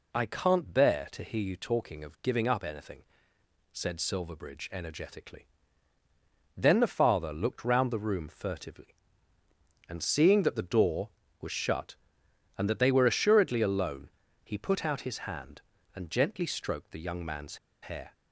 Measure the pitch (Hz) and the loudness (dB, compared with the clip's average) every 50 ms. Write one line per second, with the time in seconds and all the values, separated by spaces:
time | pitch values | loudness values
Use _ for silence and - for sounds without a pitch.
0 | _ _ - 120 120 110 - - - 185 185 180 143 90 87 127 143 127 87 71 | _ _ -4 -2 -2 -2 -6 0 4 4 4 4 2 0 4 6 6 6 6 2
1 | 71 - - - 85 - - 110 101 95 92 - - - 120 120 - - 78 76 | -4 -8 -10 -12 -10 -4 -4 -2 -2 -2 -4 -6 -2 -2 -2 -2 -2 -6 -12 -10
2 | 76 73 - _ - 131 117 120 110 123 123 98 - 82 76 76 - - - - | -10 -12 -14 _ -4 0 0 0 2 0 0 0 -2 -6 -8 -8 -12 -14 -18 -18
3 | _ _ _ _ _ _ _ _ _ _ _ _ _ _ _ - - 90 87 85 | _ _ _ _ _ _ _ _ _ _ _ _ _ _ _ -4 -4 -4 -4 -4
4 | - - 104 92 87 80 82 76 76 71 69 - - - - 92 87 82 78 - | -6 -4 -4 -4 -4 -6 -8 -10 -10 -12 -10 -10 -12 -8 -8 -8 -8 -8 -8 -10
5 | 80 - - - _ - - - - _ _ _ _ _ _ _ _ _ _ _ | -12 -10 -12 -16 _ -16 -20 -20 -20 _ _ _ _ _ _ _ _ _ _ _
6 | _ _ _ _ _ _ _ _ _ _ _ - 95 139 180 226 247 - - - | _ _ _ _ _ _ _ _ _ _ _ 4 4 6 6 6 4 0 2 4
7 | 147 123 107 90 82 78 76 78 92 127 - - - 123 120 127 131 123 117 107 | 4 4 4 4 0 -4 -4 -2 -2 -2 -2 -2 0 2 2 2 2 0 -2 -2
8 | 104 110 101 90 78 76 - - - 98 87 - - 80 82 - - _ _ _ | -2 -2 -2 -2 -4 -8 -10 -8 -6 -6 -6 -6 -10 -16 -16 -16 -20 _ _ _
9 | _ _ _ _ _ _ _ _ _ _ _ _ _ _ _ _ _ - 87 85 | _ _ _ _ _ _ _ _ _ _ _ _ _ _ _ _ _ -12 -10 -6
10 | - - - - 151 185 202 208 175 147 - 110 92 - - 113 101 87 80 85 | -4 -2 2 4 6 6 6 4 4 2 0 -2 -4 2 4 4 4 4 2 -2
11 | 101 - _ _ _ _ _ _ - 78 - - - - 95 69 - - - _ | -6 -6 _ _ _ _ _ _ -10 -8 -6 -4 0 0 0 -2 -2 -10 -20 _
12 | _ _ _ _ _ _ _ _ _ _ _ - 104 101 110 98 123 135 131 131 | _ _ _ _ _ _ _ _ _ _ _ -2 0 0 2 2 2 4 6 6
13 | 127 120 - - - 208 220 214 185 139 123 117 110 98 98 98 92 80 71 67 | 6 4 4 2 4 6 6 6 6 4 2 0 2 2 2 0 0 -2 -4 -8
14 | 71 - _ _ _ _ _ _ _ - 107 101 - - 196 - - 156 143 131 | -12 -18 _ _ _ _ _ _ _ -8 -8 -6 -2 -2 -2 0 0 -4 -4 -4
15 | - 127 - - - 110 87 73 65 67 73 - _ _ _ _ _ _ _ 98 | -6 -8 -8 -8 -8 -8 -8 -8 -8 -12 -16 -20 _ _ _ _ _ _ _ -10
16 | 90 85 - 117 139 202 - - 90 - - - - - 82 76 - _ - 82 | -10 -4 0 0 0 0 0 -6 -6 -4 -6 -6 -4 -4 -6 -6 -8 _ -12 -8
17 | 80 87 87 87 85 80 76 73 73 73 - - _ _ _ _ - - 85 73 | -6 -4 -4 -4 -4 -6 -6 -8 -8 -12 -14 -16 _ _ _ _ -12 -10 -10 -10
18 | 65 65 _ _ _ _ | -10 -12 _ _ _ _